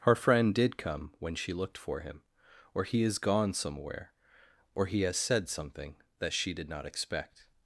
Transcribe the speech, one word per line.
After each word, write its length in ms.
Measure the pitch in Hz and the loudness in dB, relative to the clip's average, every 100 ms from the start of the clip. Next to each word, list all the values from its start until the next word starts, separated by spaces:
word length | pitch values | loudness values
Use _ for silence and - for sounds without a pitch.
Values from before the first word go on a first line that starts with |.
Her 140 | - | 6
friend 380 | 117 - 120 113 | 6 6 6 6
did 240 | 101 127 - | 4 2 0
come 360 | 82 76 78 _ | -6 -6 -10 _
when 160 | 82 | -6
she 180 | 80 - | -6 -6
looked 240 | 87 95 - | -4 -6 -6
for 220 | - 71 | -6 -6
him, 240 | 76 - _ _ _ - _ | -6 -14 _ _ _ -20 _
or 100 | - | -4
he 200 | 98 117 | 0 2
is 160 | 113 101 | 2 2
gone 340 | 101 104 104 | 2 2 2
somewhere, 600 | 92 80 71 71 - - _ _ - - _ _ | -2 -6 -6 -8 -10 -12 _ _ -20 -20 _ _
or 140 | - 95 | -2 0
he 140 | 101 | 2
has 140 | 92 | 2
said 320 | 90 - 117 87 | 0 0 0 0
something 480 | - 73 - 71 71 _ _ | -8 -8 -10 -12 -14 _ _
that 140 | 85 | -4
she 200 | - 95 | -2 -4
did 140 | 80 76 | -6 -8
not 180 | 78 64 | -8 -8
expect. 600 | - - 80 - - - _ | -8 -6 -6 -6 -18 -20 _